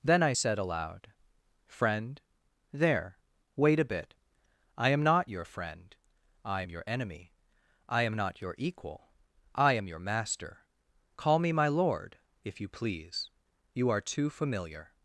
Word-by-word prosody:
Then 170 +1 +7
I 150 -4 +5
said 110 -3 +2
aloud: 85 -5 -5 0.6
"Friend" 115 +4 -1 0.5
"There; 140 - +2 0.4
wait 150 +2 +6
a - - +5
bit. - - -6 0.6
I 125 +3 +5
am 145 +2 +4
not 160 -2 +5
your 90 -5 -7
friend. 85 0 -11 0.5
I 95 -1 -2
am 90 - -5
your 85 -1 -11
enemy; 105 -7 -6 0.6
I 120 - +3
am 115 -2 +1
not 100 -4 -3
your 90 -1 -7
equal, 170 +8 -7 0.5
I 140 +1 +7
am 110 -6 -1
your 80 -1 -11
master, 110 +4 -4 0.5
Call 155 +1 +4
me 170 0 +1
'my 150 -1 +5
lord,' 170 +4 0 0.3
if - - -10
you 100 - -6
please. 90 -8 -5 0.4
You 125 0 +2
are 105 -3 +2
too 145 0 -1
familiar." 95 - -5
115 Hz, 150 wpm, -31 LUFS, 95-150 Hz, 0.6 s, Then